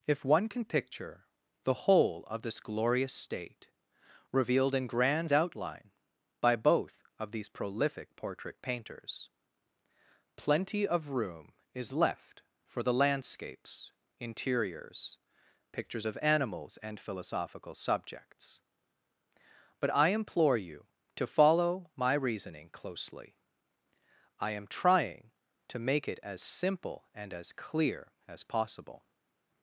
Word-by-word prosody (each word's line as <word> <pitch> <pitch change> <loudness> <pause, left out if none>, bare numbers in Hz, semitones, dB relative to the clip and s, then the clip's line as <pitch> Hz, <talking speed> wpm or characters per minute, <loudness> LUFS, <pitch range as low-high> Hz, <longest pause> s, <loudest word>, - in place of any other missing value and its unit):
If 145 -2 +1
one 160 +10 +5
can 235 +2 -4
picture 155 - -4 0.4
the 130 -1 0
whole 195 -2 +6
of 115 +1 -6
this 115 -1 -5
glorious 120 +5 +1
state, - - -3 0.6
revealed 130 +1 +3
in 130 -1 +1
grand 140 +7 +2
outline 155 +4 +1 0.5
by 120 0 +6
both 110 - +2 0.2
of 110 -2 -6
these 110 -2 -5
prolific 115 +10 -3
portrait - - -9
painters, 125 -3 -5 1.1
plenty 190 +7 +1
of 165 -5 0
room 95 - -4 0.2
is - - +1
left - - 0 0.2
for - - -5
the 125 - +2
landscapes, 140 +1 0 0.3
interiors, 115 -4 -3 0.5
pictures 110 -1 -5
of 110 - -4
animals 150 -8 +1
and 110 -1 -9
philosophical 95 -3 -6
subjects. - - -3 1.2
But - - +1
I 150 +3 +7
implore 175 - +3
you 85 -8 -10 0.3
to - - -1
follow 175 +3 +5
my 125 +1 +3
reasoning 105 - -3
closely; - - -8 1.0
I 110 - -1
am 105 -1 -6
trying 120 - +3 0.4
to - - -7
make 135 +5 +1
it - - -4
as 95 -3 -2
simple 185 - +1
and 105 -2 -10
as 85 0 -3
clear 160 0 -2
as - - -3
possible. 110 -1 -4
130 Hz, 115 wpm, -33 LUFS, 110-155 Hz, 1.2 s, I